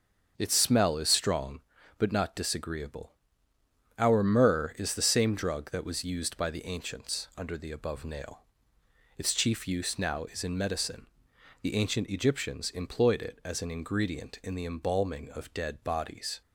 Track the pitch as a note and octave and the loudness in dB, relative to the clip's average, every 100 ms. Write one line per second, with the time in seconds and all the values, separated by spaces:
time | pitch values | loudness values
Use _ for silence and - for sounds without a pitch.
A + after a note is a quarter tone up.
0 | _ _ _ - - - - A#2+ F#2+ D#2 | _ _ _ -6 2 2 6 6 6 4
1 | D#2+ - - D#2+ C2+ D#2 _ _ - _ | 2 4 4 0 -2 -10 _ _ -20 _
2 | G#2 G2+ F#2 - F2 E2+ E2 D#2+ C#2+ - | 2 2 0 -2 -4 -4 -4 -6 -6 -10
3 | - _ _ _ _ _ _ _ _ - | -14 _ _ _ _ _ _ _ _ 2
4 | A#2 A2 G2+ A2 B2 D#2+ D2+ - G2 - | 4 6 6 8 8 6 -2 -4 -4 0
5 | - A#2+ A2 G2+ F2+ D2 C#2+ F2+ E2+ F2 | 2 4 4 2 0 -2 -4 -6 -4 -6
6 | F2+ F2 E2 - E2+ E2 - F2+ - - | -4 -2 -4 -2 -4 -2 -8 -8 -8 -12
7 | - - - - F2+ E2 D#2+ D2+ D#2+ D2 | -8 -8 -8 -10 -8 -6 -8 -6 -6 -6
8 | D#2+ D2+ - - _ _ _ _ _ _ | -8 -8 -10 -16 _ _ _ _ _ _
9 | _ - - - A#2 A2+ - F2+ F2 - | _ -4 -2 2 2 0 -2 -2 -2 -2
10 | F2 D2 - - F#2 F2+ G2 F#2 - - | -2 -2 -6 -6 -4 -2 -2 -2 -4 -6
11 | - _ _ _ - - - G#2+ G#2+ A2 | -18 _ _ _ -20 -6 -2 0 0 0
12 | G2 F#2+ C3 C#3 - C#2 - F2+ F2 - | -2 2 2 0 -6 -6 -6 -6 -8 4
13 | A#2+ G2 - - - E2+ E2+ E2 E2 G2+ | 4 4 -4 -10 -8 -4 -4 -6 -2 0
14 | G#2 D2 - - F#2+ F2+ E2+ E2+ F2+ F#2 | 0 -2 -10 -12 -8 -6 -4 -2 0 2
15 | G2 D2+ C#2+ D2+ - - D#2 D2 - D#2+ | 0 -4 -8 -10 -10 -6 -6 -6 -4 -2
16 | D#2 - - - _ | -4 -8 -10 -10 _